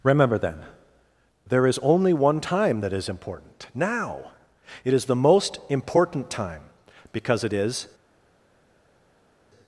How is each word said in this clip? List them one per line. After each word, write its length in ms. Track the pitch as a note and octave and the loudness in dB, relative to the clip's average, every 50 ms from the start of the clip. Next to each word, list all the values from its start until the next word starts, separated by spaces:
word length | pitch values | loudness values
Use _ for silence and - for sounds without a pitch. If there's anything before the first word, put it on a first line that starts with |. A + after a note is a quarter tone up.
| - | 4
Remember 340 | C3+ C#3 D3 C#3 B2 A2 | 4 4 4 4 4 2
then: 200 | G2+ - F2 D#2 D#2 D2 - - - _ _ _ _ _ _ _ _ _ _ _ _ _ | -2 -2 -4 -6 -8 -16 -20 -20 -20 _ _ _ _ _ _ _ _ _ _ _ _ _
there 200 | - B2+ B2+ B2+ | -2 0 2 2
is 100 | C3 B2 - | 2 0 2
only 340 | - C#3 D#3+ F3+ F#3+ F#3 F3 | 2 2 2 4 4 2 2
one 260 | D3 C3+ C#3+ D3+ D#3 | 4 2 2 2 0
time 420 | - - F3 F#3+ G#3+ F#3 A#2+ G#2+ | -4 -4 -2 0 0 0 0 -2
that 140 | G#2 F#2+ F#2+ | -4 -4 -4
is 160 | F#2+ F2+ - | -4 -6 -6
important 580 | F#2+ F2 - G#2+ F2+ D#2 - - _ _ - - _ | -10 -10 -10 -14 -14 -14 -18 -20 _ _ -20 -14 _
Now! 440 | B2 E3 G3+ A#3+ A#3 G3 B2 D2+ C2+ B1+ - - _ _ _ _ _ _ - - - _ | -6 -4 -4 -4 -6 -6 -8 -10 -12 -14 -18 -20 _ _ _ _ _ _ -20 -20 -6 _
It 80 | B2+ C3+ | 2 2
is 120 | B2+ - | 2 2
the 100 | - B2 | 0 0
most 440 | B2 C3 D3 F3+ G3 - - - - - - | 4 6 6 6 4 2 -2 -10 -12 -6 -4
important 600 | C#3+ C3+ - - - E3+ F3 E3+ - C#3+ B2 - | -4 -4 -4 0 2 2 2 2 -2 -8 -8 -6
time 320 | - - G#2 F2+ E2 D2+ D2 - _ _ _ - - - - - | -8 -8 -8 -8 -8 -14 -18 -20 _ _ _ -20 -20 -20 -20 -10
because 320 | - A2+ - - A#2+ G2+ A2+ | -10 -8 0 0 0 0 0
it 100 | G#2+ G#2 | -2 -2
is 360 | G2+ G2+ A2+ B2+ - - - - _ _ _ _ _ _ _ _ _ _ _ _ _ _ _ _ _ _ _ _ _ _ _ _ _ _ _ _ _ _ _ _ _ _ | -2 -2 -2 -4 -6 -12 -14 -20 _ _ _ _ _ _ _ _ _ _ _ _ _ _ _ _ _ _ _ _ _ _ _ _ _ _ _ _ _ _ _ _ _ _